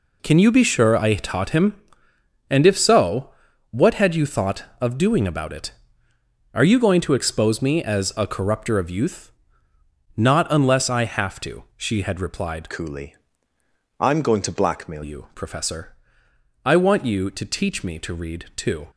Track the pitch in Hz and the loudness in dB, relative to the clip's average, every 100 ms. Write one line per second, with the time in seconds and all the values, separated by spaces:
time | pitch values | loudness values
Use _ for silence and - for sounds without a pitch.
0 | _ _ - 156 214 233 240 - 113 113 | _ _ 2 6 6 4 2 4 4 4
1 | 110 101 - 90 98 156 202 - _ _ | 2 -2 -4 -6 -2 2 0 -2 _ _
2 | _ _ _ _ _ 139 175 190 - 226 | _ _ _ _ _ 4 4 4 4 4
3 | 92 110 - _ _ _ _ 113 196 233 | 4 -2 -8 _ _ _ _ 2 2 4
4 | 196 165 147 - 98 - - _ 123 127 | 0 0 -2 -2 -4 -4 -12 _ -4 0
5 | 196 220 95 80 78 73 - - _ _ | 0 2 0 -4 -8 -10 -14 -16 _ _
6 | _ _ _ _ _ - 151 247 226 180 | _ _ _ _ _ 2 4 4 4 2
7 | - 131 - - 110 113 131 165 107 104 | 2 0 0 0 0 0 0 -2 -2 -2
8 | 95 - 101 - 98 107 - 104 87 90 | -2 -4 -4 -2 -4 -4 -2 -2 -2 -4
9 | 156 - - _ _ _ _ _ _ _ | -4 -6 -20 _ _ _ _ _ _ _
10 | _ - 117 147 170 151 131 131 - 123 | _ 0 2 2 2 2 4 2 0 -2
11 | 113 - 98 - - 53 - _ - 110 | -2 -4 -6 -6 -12 -14 -20 _ -4 -2
12 | 90 87 87 - 87 80 78 - 80 69 | -2 -4 -6 -6 -8 -8 -10 -10 -8 -8
13 | 71 _ _ _ _ _ _ _ _ _ | -12 _ _ _ _ _ _ _ _ _
14 | 120 156 127 107 98 85 92 78 - 76 | 2 2 2 0 0 0 0 -2 -10 -12
15 | 73 73 - - - 82 - 82 - - | -10 -12 -16 -14 -12 -8 -8 -8 -14 -20
16 | _ _ _ _ _ _ 127 170 185 202 | _ _ _ _ _ _ 2 2 4 2
17 | 131 98 98 - 101 - 196 - 92 80 | 0 -2 -2 -6 -8 -4 -4 -4 -8 -8
18 | - 85 82 82 - - - 82 73 | -10 -8 -8 -10 -12 -6 -4 -4 -8